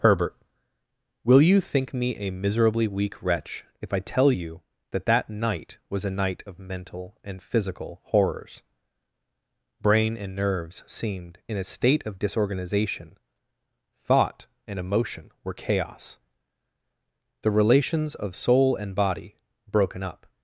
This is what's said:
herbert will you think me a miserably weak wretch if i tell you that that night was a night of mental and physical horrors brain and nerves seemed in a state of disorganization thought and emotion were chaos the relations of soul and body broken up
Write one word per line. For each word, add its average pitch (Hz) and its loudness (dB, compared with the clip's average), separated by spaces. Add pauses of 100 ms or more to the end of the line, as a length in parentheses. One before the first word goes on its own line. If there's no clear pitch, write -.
herbert 90 4 (880)
will 131 8
you 190 6
think 131 -2
me 123 -2
a 98 -4
miserably 110 2
weak 101 -2
wretch - -4 (160)
if - -6
i 98 0
tell 135 2
you 87 -2 (300)
that 95 -4
that 117 0
night 107 -6 (120)
was 98 -4
a 98 -2
night 95 -4
of 90 -14
mental 92 -10
and 95 -12
physical 90 -2
horrors 87 0 (1160)
brain 110 2
and 98 -8
nerves 95 -4
seemed 92 -8 (100)
in 107 -4
a 95 -4
state - 0
of 95 -6
disorganization 98 -2 (840)
thought - 0 (220)
and 98 -6
emotion 92 -2
were 92 -6
chaos - -4 (1200)
the 110 0
relations 139 2
of 95 -8
soul 131 2
and 98 -6
body 92 -2 (340)
broken 98 0
up 92 -10 (160)